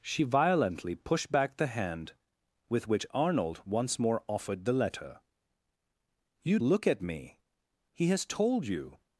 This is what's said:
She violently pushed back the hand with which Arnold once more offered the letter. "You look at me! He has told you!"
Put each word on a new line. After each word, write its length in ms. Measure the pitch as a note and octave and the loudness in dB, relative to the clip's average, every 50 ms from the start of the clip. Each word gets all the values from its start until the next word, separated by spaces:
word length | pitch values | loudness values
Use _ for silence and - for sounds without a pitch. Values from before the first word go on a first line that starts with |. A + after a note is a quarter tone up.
She 220 | - - - - D3+ | -8 -6 0 0 0
violently 720 | B2 B2+ C3+ D#3 F3 F#3 E3 B2 F#2+ E2+ - - F2+ A#2 | 4 4 4 6 6 4 4 2 2 0 -4 -6 -6 -6
pushed 360 | - _ - E3 D#3+ - - | -6 _ -2 -2 -2 0 0
back 260 | - C#3+ C3+ C3+ - | 2 2 2 0 0
the 100 | - D#3+ | -2 -4
hand 460 | C3 A2+ A#2 G2 F2 E2 D#2+ D#2+ - - _ _ _ _ _ _ _ _ _ _ | -2 0 -2 -2 -2 -4 -6 -8 -12 -14 _ _ _ _ _ _ _ _ _ _
with 200 | _ A#2 A#2 - | _ -2 -2 2
which 180 | A2 A2 G2+ - - - | 2 0 0 0 -2 0
Arnold 480 | C3 D3+ F3 F3 B2 F2 D#2+ E2 - - | 0 2 2 2 2 0 0 -4 -8 -6
once 340 | G2 G2 A2+ C3 B2+ - - | -2 -2 -2 0 -2 -2 0
more 240 | A#2+ A2+ A2+ A2 _ | 0 0 0 0 _
offered 400 | - G#2 G2+ - - G2 F#2 F2+ | -4 -6 -6 -4 -6 -6 -4 -2
the 80 | A#2+ B2+ | 0 2
letter. 460 | C3 A#2 F2+ - - D2 C2+ - - _ _ _ _ _ _ _ _ _ _ _ _ _ _ _ _ _ _ _ _ _ _ _ _ | 2 0 0 -2 -6 -12 -14 -16 -18 _ _ _ _ _ _ _ _ _ _ _ _ _ _ _ _ _ _ _ _ _ _ _ _
"You 160 | _ D#3+ G3+ A3 | _ 0 0 2
look 280 | A#2 B2+ F3+ G#3 - G#3 | 4 2 2 4 2 0
at 120 | C#3+ - | 0 0
me! 380 | F2+ F2 E2 D2 C2 C2+ - _ _ _ _ _ _ _ _ _ _ _ | -4 -8 -6 -8 -10 -16 -20 _ _ _ _ _ _ _ _ _ _ _
He 160 | _ - F3 E3+ | _ 0 0 2
has 180 | G3 F#3 - | 2 0 -2
told 400 | - - - G#3 A#3+ B3+ A#3+ D3 | -6 -2 -2 0 0 0 -2 -2
you!" 300 | G#2 F#2 D2+ C2+ C2 - _ _ _ _ | -2 -4 -4 -6 -10 -16 _ _ _ _